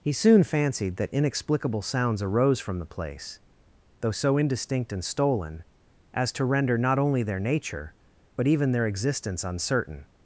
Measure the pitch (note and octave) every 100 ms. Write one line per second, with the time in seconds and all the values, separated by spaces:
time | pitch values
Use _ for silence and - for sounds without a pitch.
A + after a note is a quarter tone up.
0 | D3 C#3 A3 A3 - D3+ D3 - G2 F2+
1 | G#2 C3+ D3 - - D3+ C#3 A2 - C3
2 | B2 G#2+ G2 G#2+ C3+ C3 - F2+ D#2+ -
3 | D#2 D2 - - _ _ _ _ _ _
4 | A#2 - C#3 C#3 D3+ B2 - C3 A#2 G2
5 | - - C#3+ A#2+ D#2 D#2+ - _ _ _
6 | _ - B2+ - B2+ C#3 C3+ A#2 B2+ C3+
7 | C#3+ C3 G#2+ F#2+ G#2+ D3+ - D2 D#2 -
8 | - _ _ - B2+ D#3 C#3 B2 A2+ G2
9 | B2+ C#3 G#2 F2+ F#2 F2 - C3 - D2+
10 | C#2+ _